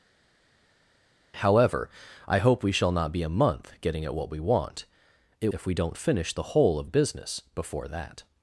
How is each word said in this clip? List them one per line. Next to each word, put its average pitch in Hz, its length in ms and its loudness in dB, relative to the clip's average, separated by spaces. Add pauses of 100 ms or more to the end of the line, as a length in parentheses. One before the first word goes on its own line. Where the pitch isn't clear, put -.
(1300)
However, 101 540 4 (400)
I 98 100 4
hope 120 240 4
we 98 80 4
shall 92 220 2
not 82 180 0
be 85 120 -2
a 78 60 -4
month 95 520 0
getting 80 240 -2
at 76 100 -6
what 73 160 -6
we 78 80 -8
want. 90 460 -2 (560)
It 110 120 0
if - 140 -8
we 92 80 0
don't 85 240 -2
finish 107 340 -2
the - 240 -4
whole 95 220 4
of 73 100 -8
business - 540 -2 (140)
before 67 340 -8
that. - 360 -10 (180)